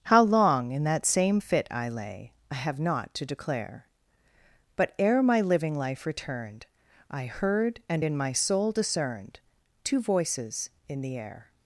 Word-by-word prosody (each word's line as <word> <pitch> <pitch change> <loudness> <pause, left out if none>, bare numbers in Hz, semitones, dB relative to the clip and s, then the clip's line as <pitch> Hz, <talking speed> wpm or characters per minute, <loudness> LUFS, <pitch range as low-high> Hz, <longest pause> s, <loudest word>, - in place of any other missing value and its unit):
How 230 +1 +9
long 205 - +5
in 140 +3 -2
that 155 0 0
same 190 +2 +4
fit 195 -3 0
I 120 0 -4
lay, 115 +2 -10 0.2
I - - -6
have 145 +1 -4
not 165 0 -2
to 145 - -4
declare; 140 -5 -7 0.9
But - - +1
ere 225 +6 +5
my 240 -3 +5
living 170 -5 +1
life 135 +1 -5
returned, 120 -8 -7 0.4
I 135 -3 -7
heard 210 - -1
and 160 -1 0
in 155 -2 0
my 135 -2 -2
soul 195 - +2
discerned 145 - -3 0.4
Two 275 -1 +1
voices 170 - -1 0.2
in 140 -2 -7
the 130 -1 -6
air. 110 -4 -13
150 Hz, 160 wpm, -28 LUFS, 130-195 Hz, 0.9 s, How